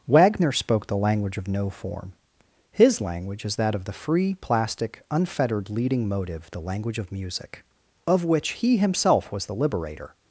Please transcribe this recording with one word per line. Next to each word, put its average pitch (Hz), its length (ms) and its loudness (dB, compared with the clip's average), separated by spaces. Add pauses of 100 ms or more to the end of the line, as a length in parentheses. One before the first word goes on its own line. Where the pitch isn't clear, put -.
Wagner 165 440 6
spoke - 360 0
the 104 100 -2
language 104 400 0
of 95 100 -6
no 98 220 -2
form. 92 440 -10 (580)
His 247 300 6
language 95 440 -6
is 104 120 -4
that 110 180 2
of 95 100 -6
the 101 80 -8
free, 185 420 0
plastic, 113 760 -2
unfettered 120 580 0
leading 120 380 -2
motive 87 440 -6
the 90 100 -10
language 104 360 -6
of 101 140 -8
music, - 520 -10 (440)
of 175 180 2
which 160 260 2
he 240 260 2
himself 185 540 2
was 101 140 -6
the 98 100 -8
liberator! 80 600 -4 (160)